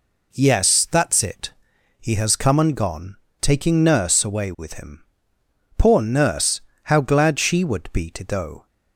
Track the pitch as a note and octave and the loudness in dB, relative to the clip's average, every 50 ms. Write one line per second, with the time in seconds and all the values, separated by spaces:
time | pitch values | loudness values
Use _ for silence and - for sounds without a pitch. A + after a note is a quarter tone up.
0 | _ _ _ _ _ _ _ - C3+ C#3 B2 G2 - - - - - - - E3 | _ _ _ _ _ _ _ 2 2 4 4 2 2 0 0 0 -2 0 0 0
1 | E3 - - - - F2+ - _ - - _ _ _ _ _ _ _ _ _ _ | 0 0 -2 -2 -2 -4 -8 _ -16 -16 _ _ _ _ _ _ _ _ _ _
2 | - A#2 A2+ G2+ A2 G#2+ - - - C3+ C#3 D3+ D#3 D#3+ C#3 A#2+ A2 F2+ D#2+ D#2 | -4 -4 -2 -2 0 -2 -4 0 2 2 2 4 2 0 0 -2 -4 -4 -4 -8
3 | E2+ F#2+ G2 _ _ _ _ _ - - C#3+ C#3 - E3+ E3 D#3+ D#3+ E3 D#3 A#2 | -14 -16 -18 _ _ _ _ _ 0 0 0 2 0 0 2 4 4 4 4 2
4 | F2+ E2+ - - - G#2+ G2 G#2+ G2+ G2 F2 - D#2+ D#2 - - D2 D2 D2 - | 2 0 0 -2 -2 -2 -4 -4 -4 -4 -6 -10 -12 -14 -14 -14 -14 -16 -18 -20
5 | _ _ _ _ _ _ _ _ _ _ _ _ _ _ _ - - A3+ A#3 E3 | _ _ _ _ _ _ _ _ _ _ _ _ _ _ _ 4 4 4 6 4
6 | A2+ A2 B2 C#3+ D3+ A#2 D2+ - - - - - - _ _ _ _ - D3+ D3+ | 2 0 0 2 2 0 0 -2 -4 -4 -4 -6 -10 _ _ _ _ 0 0 2
7 | C3+ - C#3+ C#3+ D3+ D#3+ D3+ - - - F3 F3 F#3 D3 G#2+ F2 - - - G2 | 2 2 2 4 4 2 0 0 -2 0 0 0 0 -2 -4 -6 -6 -4 -4 -4
8 | E2 E2 _ - F#2 - G2+ F#2+ E2+ D2+ D2 - _ _ _ _ _ _ _ | -4 -4 _ -14 -8 -6 -6 -4 -4 -8 -12 -16 _ _ _ _ _ _ _